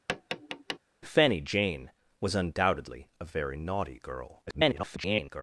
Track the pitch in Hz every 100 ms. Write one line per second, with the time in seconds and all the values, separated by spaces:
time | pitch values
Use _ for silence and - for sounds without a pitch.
0 | - - _ - - - - - _ _
1 | - - 147 90 71 98 101 73 64 _
2 | _ _ 98 98 87 95 95 76 64 62
3 | - _ 87 80 71 73 80 98 90 64
4 | - 64 62 - - - 156 120 - -
5 | 92 104 85 -